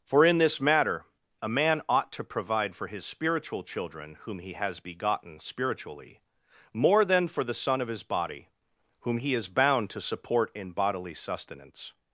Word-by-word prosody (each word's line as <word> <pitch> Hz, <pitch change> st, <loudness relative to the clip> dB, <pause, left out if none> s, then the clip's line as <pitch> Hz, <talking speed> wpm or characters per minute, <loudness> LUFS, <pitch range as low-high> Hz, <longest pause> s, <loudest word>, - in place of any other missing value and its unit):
For 145 Hz, +3 st, +7 dB
in 170 Hz, 0 st, +7 dB
this 160 Hz, -2 st, +4 dB
matter, 150 Hz, +3 st, +4 dB, 0.4 s
a 110 Hz, -, -3 dB
man 155 Hz, +6 st, +3 dB
ought -, -, +3 dB
to -, -, -6 dB
provide 105 Hz, -4 st, -2 dB
for -, -, -7 dB
his 100 Hz, -3 st, -9 dB
spiritual 160 Hz, 0 st, -2 dB
children 75 Hz, 0 st, -8 dB
whom 105 Hz, -5 st, -9 dB
he 90 Hz, +1 st, -11 dB
has 90 Hz, -3 st, -4 dB
begotten 85 Hz, -2 st, -4 dB
spiritually, -, -, -6 dB, 0.5 s
more 205 Hz, -, +6 dB
than 180 Hz, -2 st, +4 dB
for -, -, -2 dB
the 120 Hz, -1 st, -4 dB
son 130 Hz, +1 st, 0 dB
of 125 Hz, -, -2 dB
his 115 Hz, -3 st, -6 dB
body, -, -, -4 dB, 0.5 s
whom 120 Hz, -1 st, -1 dB
he 135 Hz, +2 st, -1 dB
is 115 Hz, -6 st, -1 dB
bound 130 Hz, +1 st, +3 dB
to -, -, -7 dB
support 120 Hz, -2 st, 0 dB
in 95 Hz, -3 st, -9 dB
bodily 90 Hz, -3 st, -2 dB
sustenance. -, -, -9 dB
115 Hz, 175 wpm, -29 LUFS, 95-145 Hz, 0.5 s, For